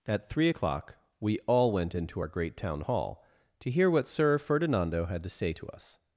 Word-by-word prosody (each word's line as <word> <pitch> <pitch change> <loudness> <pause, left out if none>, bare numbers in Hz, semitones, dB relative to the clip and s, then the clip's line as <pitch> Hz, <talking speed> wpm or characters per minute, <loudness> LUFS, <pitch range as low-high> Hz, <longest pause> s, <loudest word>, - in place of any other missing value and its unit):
At 105 -1 -2
three 160 +2 +3
o'clock 80 - -1 0.2
we 105 0 0
all 125 -2 +5
went 90 -2 -1
into 85 +1 -4
our 80 -3 -3
great 80 0 -5
town 75 0 -5
hall 75 - -3 0.3
to - - -5
hear 180 +7 +5
what 150 -6 +3
Sir 145 -2 +3
Ferdinando 140 - +1
had 85 -2 -5
to 95 - -8
say 85 -2 -3
to 85 - -14
us. - - -15
100 Hz, 205 wpm, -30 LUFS, -, 0.3 s, all